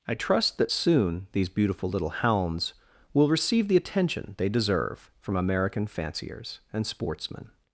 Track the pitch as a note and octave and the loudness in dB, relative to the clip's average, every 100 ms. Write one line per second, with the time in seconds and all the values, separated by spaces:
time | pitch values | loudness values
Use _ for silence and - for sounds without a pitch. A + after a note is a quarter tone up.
0 | - A#2+ - G#3 - - - - - D#3+ | -6 -6 2 2 2 0 -2 2 4 4
1 | F#2 E2+ G2 G2+ F2+ - G#2 F#2 F#2 F#2+ | 4 -2 -4 -2 0 2 0 0 -2 -2
2 | D#2+ - A#2+ G#2 F2 E2 - _ _ _ | -4 0 0 2 0 -2 -6 _ _ _
3 | _ C#3+ D3 D#3+ - A3+ G#3 F3+ - G3 | _ 2 4 2 2 0 4 2 2 0
4 | F3+ - - G#2 G2 A#2 G2+ F2+ A1+ - | 0 -2 -8 -2 0 2 2 0 -2 -8
5 | - _ - F#2+ F#2 F#2+ F#2+ - G#2 - | -16 _ -4 0 2 2 0 -2 -4 -4
6 | D#2 - - - - - _ A2 G#2+ - | -6 -6 -10 -12 -14 -16 _ -6 -6 -4
7 | E2+ D#2 - - - _ _ | -6 -6 -8 -12 -16 _ _